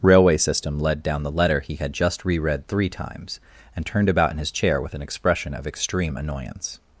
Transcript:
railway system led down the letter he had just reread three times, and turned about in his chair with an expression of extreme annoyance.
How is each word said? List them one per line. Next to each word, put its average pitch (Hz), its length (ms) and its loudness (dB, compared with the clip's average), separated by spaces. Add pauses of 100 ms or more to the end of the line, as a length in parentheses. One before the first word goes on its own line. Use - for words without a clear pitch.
railway 92 340 8
system 73 440 -2
led 76 220 0
down 76 220 -4
the 71 80 -4
letter 80 300 2
he 76 140 -10
had 71 180 -6
just - 320 -2
reread 78 420 -2
three 101 220 0
times, - 500 -12 (360)
and 80 100 -6
turned 104 240 2
about 82 220 4
in 76 60 -8
his 76 140 -6
chair 76 300 0
with - 120 -8
an 71 80 -8
expression 87 520 -2
of 65 120 -10
extreme 80 520 -4
annoyance. 67 640 -8 (200)